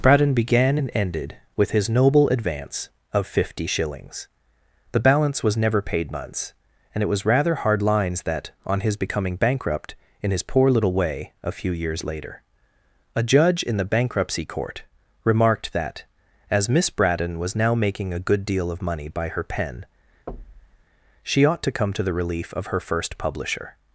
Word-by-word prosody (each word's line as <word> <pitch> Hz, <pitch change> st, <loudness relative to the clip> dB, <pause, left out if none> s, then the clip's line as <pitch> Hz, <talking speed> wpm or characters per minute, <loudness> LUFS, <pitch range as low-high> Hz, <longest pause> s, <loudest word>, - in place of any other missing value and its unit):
BRADDON 140 Hz, +1 st, +7 dB
began 125 Hz, +4 st, +3 dB
and 135 Hz, -5 st, -1 dB
ended 95 Hz, -7 st, -3 dB, 0.2 s
with 105 Hz, -, +2 dB
his 105 Hz, -1 st, +2 dB
noble 135 Hz, +5 st, +6 dB
advance 90 Hz, -, -3 dB, 0.2 s
of -, -, +1 dB
fifty -, -, -2 dB
shillings. 75 Hz, -4 st, -4 dB, 0.7 s
The -, -, +3 dB
balance 140 Hz, +1 st, +4 dB
was 110 Hz, -1 st, +2 dB
never 110 Hz, -2 st, +2 dB
paid; 85 Hz, -4 st, -3 dB
months -, -, -6 dB, 0.4 s
and 105 Hz, -, -1 dB
it -, -, +1 dB
was 100 Hz, -1 st, -1 dB
rather 145 Hz, +9 st, +4 dB
hard 105 Hz, -6 st, +1 dB
lines 100 Hz, -4 st, +1 dB
that, 80 Hz, -3 st, -4 dB
on 95 Hz, 0 st, -1 dB
his 105 Hz, 0 st, 0 dB
becoming 95 Hz, -2 st, -3 dB
bankrupt 115 Hz, -, -1 dB, 0.3 s
in 100 Hz, -, -1 dB
his 90 Hz, -2 st, 0 dB
poor 130 Hz, 0 st, +4 dB
little 110 Hz, -7 st, +3 dB
way 90 Hz, -4 st, -2 dB
a -, -, -3 dB
few 90 Hz, -, -4 dB
years 85 Hz, 0 st, -4 dB
later, 80 Hz, -1 st, -8 dB, 0.7 s
a 115 Hz, -, +1 dB
judge 160 Hz, +9 st, +5 dB
in 115 Hz, -3 st, -2 dB
the 100 Hz, -, 0 dB
Bankruptcy 115 Hz, +5 st, 0 dB
Court -, -, -8 dB, 0.4 s
remarked 110 Hz, -1 st, +3 dB
that, -, -, -5 dB, 0.5 s
as 105 Hz, 0 st, +3 dB
Miss 165 Hz, +9 st, +4 dB
Braddon 85 Hz, -1 st, +1 dB
was 90 Hz, +4 st, -4 dB
now 110 Hz, +1 st, +3 dB
making 100 Hz, -4 st, -1 dB
a 85 Hz, -, -3 dB
good 100 Hz, +2 st, +1 dB
deal 95 Hz, -4 st, -1 dB
of 85 Hz, +3 st, -8 dB
money 80 Hz, -4 st, -4 dB
by 85 Hz, +1 st, -4 dB
her -, -, -4 dB
pen, -, -, -6 dB, 1.4 s
she 140 Hz, +1 st, +4 dB
ought 160 Hz, +3 st, +2 dB
to 135 Hz, -, +1 dB
come 105 Hz, -5 st, -1 dB
to 110 Hz, -, -2 dB
the 95 Hz, -2 st, -1 dB
relief 85 Hz, -1 st, -4 dB
of -, -, -6 dB
her -, -, -1 dB
first -, -, -4 dB
publisher. -, -, -5 dB
105 Hz, 175 wpm, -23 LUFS, 90-120 Hz, 1.4 s, BRADDON